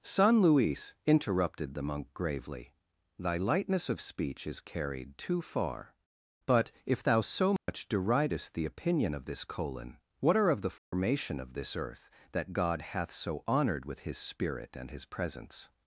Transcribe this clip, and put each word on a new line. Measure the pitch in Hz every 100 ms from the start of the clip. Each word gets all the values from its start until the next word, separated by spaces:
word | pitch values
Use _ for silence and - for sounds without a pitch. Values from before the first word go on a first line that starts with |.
"Son | - - 202 233
Luis," | 180 147 95 69 - _ -
interrupted | 151 - 90 87 - 71
the | 69
monk | 71 73 69
gravely, | - 85 71 69 65 62 _ _ _ _ -
"thy | 90 85
lightness | 98 165 202 185 -
of | -
speech | - - 76 65 78
is | 69
carried | - 87 71 65 65 71
too | - 180
far. | - 127 82 57 - _ _ _ _ _ -
But, | 123 113 _ -
if | 131
thou | - 113
so | - - 190
much | 202 - - -
deridest | 101 95 127 151 78 -
the | -
opinion | 78 - 165 170 95
of | 73 69
this | 71
Colon, | - - 76 64 60 - _ _
what | 139 208
are | 202
of | 117
the | 92
formation | - _ 92 95 139 - 69
of | 64
this | 64 69 87
earth, | 65 57 - _ -
that | 90 80
God | 95 87 82
hath | - 95 85
so | - - 76 -
honored | 135 135 73 69
with | 67
his | 80 71
spirit | - - 85 64 57 -
and | 65
his | 73
presence?" | - - 87 62 55 - - _